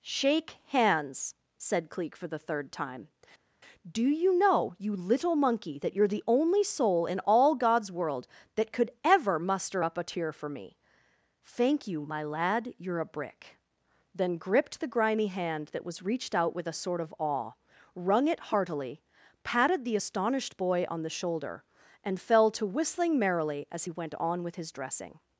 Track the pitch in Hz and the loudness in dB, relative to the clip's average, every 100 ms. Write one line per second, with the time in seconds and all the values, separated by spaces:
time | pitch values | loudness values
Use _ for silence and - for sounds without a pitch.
0 | - - 277 311 311 - _ 277 220 160 | -8 0 2 2 -2 -20 _ 2 4 4
1 | 143 135 - - _ _ - 185 165 - | 0 -8 -10 -12 _ _ -2 -2 -2 -6
2 | 160 - 170 156 - 151 139 - 139 127 | -6 -8 -10 -10 -4 -4 -4 -8 -8 -8
3 | - _ _ - _ _ - - 175 220 | -16 _ _ -20 _ _ -20 -20 -8 0
4 | 247 311 370 359 403 254 120 175 202 202 | 2 4 4 6 6 4 0 -4 -4 -4
5 | 175 254 349 320 269 233 170 143 175 196 | 0 2 4 4 2 0 -4 -4 -4 2
6 | 208 208 - 247 330 403 392 - 226 170 | 2 2 2 2 4 2 2 2 2 2
7 | 170 185 - 226 277 277 233 233 196 175 | 2 -2 4 6 6 4 2 2 0 -4
8 | 165 131 - - - - 220 - 233 _ | -2 -2 -8 -20 -8 -4 -2 0 -2 _
9 | 311 381 214 160 180 190 - 190 165 175 | 4 4 4 0 0 -2 -2 -2 -2 -2
10 | 170 180 160 - 147 139 98 _ _ _ | -6 -4 -6 -6 -10 -8 -12 _ _ _
11 | _ _ _ _ - - 247 294 - 156 | _ _ _ _ -16 0 2 2 -2 -6
12 | 147 151 151 151 175 220 233 - 180 170 | -4 -6 -4 -2 0 0 -4 -10 -6 -4
13 | 160 - 131 _ - _ _ _ _ _ | -4 -6 -8 _ -20 _ _ _ _ _
14 | _ - 180 170 185 226 - - 294 240 | _ -2 -2 -2 2 2 2 -8 -4 0
15 | 220 220 214 185 170 156 147 - - 160 | 0 0 -2 -2 -4 -4 -6 -8 -8 -8
16 | 180 247 - 185 170 175 165 160 190 175 | -4 -4 -2 0 0 -2 -6 -6 -4 -4
17 | 160 - 156 139 113 - _ _ _ - | -6 -4 -4 -2 -6 -12 _ _ _ -6
18 | 180 214 294 339 - 214 180 151 131 147 | 2 4 4 0 0 0 0 -4 -6 -10
19 | _ _ - _ - 240 269 359 240 214 | _ _ -20 _ -2 2 4 2 0 -2
20 | - 202 202 269 - - 180 180 180 165 | -2 -2 0 -2 -4 -4 0 0 0 -4
21 | 160 - 180 165 135 85 _ _ - _ | -6 -4 -4 -4 -6 -10 _ _ -20 _
22 | 202 185 - 226 220 220 208 214 320 - | -6 -6 4 6 6 2 -4 -2 -4 0
23 | 339 294 196 170 156 143 - 170 - 165 | 0 2 2 2 0 -4 -8 -8 -8 -8
24 | 165 - 165 175 175 175 160 - 131 - | -8 -4 -4 -2 -6 -8 -10 -10 -8 -8
25 | 87 156 _ | -12 -18 _